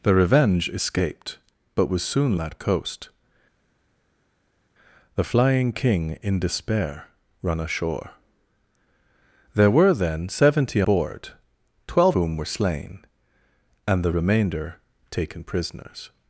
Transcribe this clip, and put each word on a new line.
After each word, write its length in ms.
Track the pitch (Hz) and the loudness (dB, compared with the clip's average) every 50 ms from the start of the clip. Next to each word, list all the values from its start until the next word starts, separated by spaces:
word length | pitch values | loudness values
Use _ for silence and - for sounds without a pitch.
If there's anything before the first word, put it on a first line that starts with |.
| - | 4
The 120 | 107 95 | 4 4
Revenge 520 | 92 92 87 123 147 143 107 90 87 82 | 4 4 6 4 4 4 4 2 0 -2
escaped, 680 | - - - - - - - 90 76 - _ _ - - _ _ _ _ _ _ _ _ | -4 -6 -8 -8 -4 -2 -2 -2 -2 -4 _ _ -18 -18 _ _ _ _ _ _ _ _
but 100 | - 92 | 0 0
was 160 | 69 92 87 | 2 0 -2
soon 340 | - - - 139 143 135 101 | -2 -2 -2 0 0 0 0
that 220 | 85 80 78 - _ | -2 -4 -6 -10 _
coast. 520 | - 107 95 76 - - - - - - _ _ _ _ _ _ _ _ _ _ _ _ _ _ _ _ _ _ _ _ _ _ _ _ _ _ _ _ _ _ _ _ _ _ _ _ _ _ _ _ _ | -2 0 0 0 -2 -8 -14 -14 -18 -20 _ _ _ _ _ _ _ _ _ _ _ _ _ _ _ _ _ _ _ _ _ _ _ _ _ _ _ _ _ _ _ _ _ _ _ _ _ _ _ _ _
The 80 | - | -4
Flying 500 | 92 - - 117 123 135 131 131 127 123 | -4 0 2 2 4 4 2 2 0 -2
King 460 | 107 - - 127 104 87 82 78 78 - | -2 0 0 0 2 2 0 -4 -6 -6
in 200 | - 104 95 92 | -2 -2 0 0
despair 680 | 90 85 - - - - 110 107 92 73 71 76 - _ _ _ _ _ _ _ | 0 -2 -4 -6 -4 -2 -2 -2 -2 -4 -6 -12 -18 _ _ _ _ _ _ _
run 180 | - 90 82 80 | -4 -4 -2 -2
ashore. 500 | 80 80 - - 85 82 78 - - - - _ _ _ _ _ _ _ _ _ _ _ _ _ _ _ _ _ _ _ _ _ _ _ _ _ _ _ _ | -4 -6 -6 -4 -4 -4 -4 -6 -10 -14 -20 _ _ _ _ _ _ _ _ _ _ _ _ _ _ _ _ _ _ _ _ _ _ _ _ _ _ _ _
There 160 | 104 104 104 | 4 6 6
were 240 | 107 147 185 196 170 | 8 6 6 6 4
then 340 | 101 92 82 80 80 87 95 | 2 0 -2 -2 -4 -6 -8
seventy 540 | - - 143 147 147 156 139 - - 104 | 0 4 4 4 4 2 -2 0 0 0
board, 480 | 95 98 101 90 76 - - - - - - _ _ _ _ _ _ _ _ _ _ | 2 4 2 2 0 -4 -8 -14 -16 -20 -20 _ _ _ _ _ _ _ _ _ _
twelve 300 | - - 175 170 190 | -2 2 4 4 4
whom 260 | 160 95 85 82 80 | 4 2 0 0 -4
were 80 | 78 76 | -6 -6
slain, 580 | - - - 107 92 82 71 - - - 98 _ _ _ _ _ _ _ _ _ _ _ _ _ _ _ _ _ | -8 -4 -2 -2 -2 -2 -4 -8 -14 -18 -20 _ _ _ _ _ _ _ _ _ _ _ _ _ _ _ _ _
and 180 | - 98 90 87 | -2 -2 0 0
the 80 | 87 | 0
remainder 720 | 82 85 82 92 104 113 107 92 82 78 76 76 80 _ _ _ _ _ _ _ | 0 0 0 2 2 2 0 0 -2 -6 -8 -10 -14 _ _ _ _ _ _ _
taken 340 | - 92 80 - - 82 78 | -6 -6 -6 -6 -8 -16 -12
prisoners. 680 | - - 90 85 - - - - - _ - - - _ _ _ | -6 -4 -4 -4 -6 -10 -14 -18 -18 _ -20 -20 -20 _ _ _